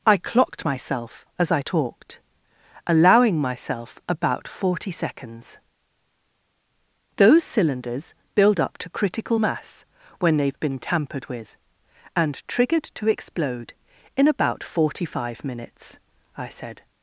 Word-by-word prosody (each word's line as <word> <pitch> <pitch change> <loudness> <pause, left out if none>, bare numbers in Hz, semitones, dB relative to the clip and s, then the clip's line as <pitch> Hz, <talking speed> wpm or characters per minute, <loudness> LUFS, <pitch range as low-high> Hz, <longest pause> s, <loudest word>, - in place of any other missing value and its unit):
I 215 -2 +7
clocked 235 +5 +1
myself 130 -5 -3
as 175 -2 +2
I 160 -3 +3
talked, 145 -3 -3 0.7
allowing 180 +4 +7
myself 125 -3 -3
about 175 -1 -1
forty 185 +1 -2
seconds. 115 -8 -5 1.6
"Those 265 +12 +8
cylinders 135 - +1 0.2
build 205 -3 +5
up - - -2
to 180 - -7
critical 220 +5 -1
mass 220 -1 -2 0.3
when 170 -4 +3
they've 140 -2 0
been 135 -4 -3
tampered 140 -3 -3
with 115 -4 -10 0.6
and 155 -4 0
triggered 295 +6 +2
to 215 - -3
explode 135 - -2 0.4
in 275 +1 +5
about 305 - +1
forty 160 +1 -1
five 120 -4 -6
minutes," 120 -4 -6 0.4
I - - -7
said. - - -7
160 Hz, 120 wpm, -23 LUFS, 130-200 Hz, 1.6 s, Those